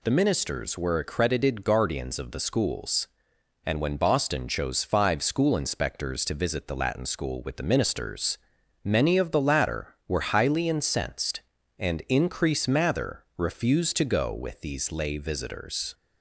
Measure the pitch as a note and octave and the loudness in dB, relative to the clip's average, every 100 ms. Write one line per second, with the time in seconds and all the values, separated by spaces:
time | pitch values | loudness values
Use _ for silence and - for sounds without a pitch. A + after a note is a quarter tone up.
0 | A2+ C#3 G3+ F3+ - C2 A1 - F2 E2 | 2 2 2 2 -2 -4 -6 -4 0 0
1 | D2+ - A#2 B2 C3+ A2+ G2+ G#2+ G2+ C#2 | -2 0 2 4 2 2 2 4 2 0
2 | B1 - B1 - - A2+ F#2+ A#1 - - | -4 -6 -6 -6 -2 0 0 -2 -2 -2
3 | - _ _ _ _ _ - D2+ D2 D2 | -2 _ _ _ _ _ -4 -2 -2 2
4 | F2 B2+ - C#2 B1+ - C2+ B1+ - G#2+ | 2 4 0 -4 -4 -4 -2 -2 0 2
5 | G2+ D#2 - - C#3+ G2 C3+ - C#2 - | 2 2 0 2 2 2 -2 -2 -4 -2
6 | C#2+ B1+ - D2+ F2 D2+ - C2+ B1+ - | -6 -4 -4 -2 -2 -2 -6 -2 -2 -2
7 | B1+ - C2+ B1+ B1+ B1+ C#2+ C3 A#2 - | -6 -4 -4 -4 -8 -6 2 2 2 -2
8 | A1 G#1 - - _ _ _ _ G2+ G#2+ | -6 -4 -4 -4 _ _ _ _ 0 4
9 | D3+ F#3 F3 D#3 C#3 D3+ A#2+ - - _ | 4 4 2 2 4 2 2 -2 -10 _
10 | - F2 - G#2 B2+ D#3 E3+ D#3 - - | -2 -2 2 2 4 2 0 0 0 0
11 | - - - - _ _ _ _ F#2 D#2+ | -2 -4 -4 -4 _ _ _ _ -2 -2
12 | - C3 F3 - E3 D3 - C#3 E3+ E2 | 2 2 2 2 2 2 2 2 2 0
13 | G#1 - _ - E2+ - A#2 D3+ E3 - | -4 -8 _ -4 -2 0 2 2 2 0
14 | C#3 F#2+ A#1+ A1 B1+ - D#2 C2+ - D#2 | 2 2 0 -4 -8 -8 -8 -4 -4 -2
15 | D2+ D2 D2+ D2 B1+ - - - - - | -2 -2 -4 -4 -6 -10 -8 -6 -6 -10
16 | _ _ | _ _